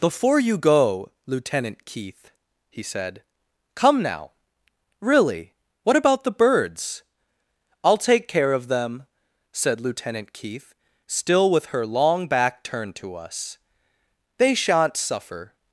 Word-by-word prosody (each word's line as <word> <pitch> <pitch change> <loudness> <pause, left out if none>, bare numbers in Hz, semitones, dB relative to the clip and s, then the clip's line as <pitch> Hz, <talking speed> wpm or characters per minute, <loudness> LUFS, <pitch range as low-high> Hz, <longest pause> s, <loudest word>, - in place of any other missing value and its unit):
"Before 245 - +2
you 230 -6 +1
go, 150 - +3 0.2
Lieutenant 130 -3 -5
Keith," 100 -5 -14 0.4
he - - -13
said. - - -8 0.5
"Come 275 +2 +5
now. - - -6 0.7
Really, 275 +7 +2 0.3
what - - +4
about 275 -3 +3
the 255 - -2
birds?" 230 +5 +1 0.8
"I'll 210 - +6
take 235 +1 +2
care 135 -6 +1
of 125 -1 -3
them," 125 +1 -4 0.4
said - - -1
Lieutenant 115 -4 -7
Keith, 115 +5 -13 0.3
still 185 +2 +2
with 160 -3 +1
her 115 - -4
long 155 +10 +1
back 125 0 0
turned 110 -6 -8
to 95 -2 -12
us; 85 0 -10 0.8
"they 255 +2 +4
shan't 160 -7 +2
suffer." - - -6
150 Hz, 125 wpm, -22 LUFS, -, 0.8 s, I'll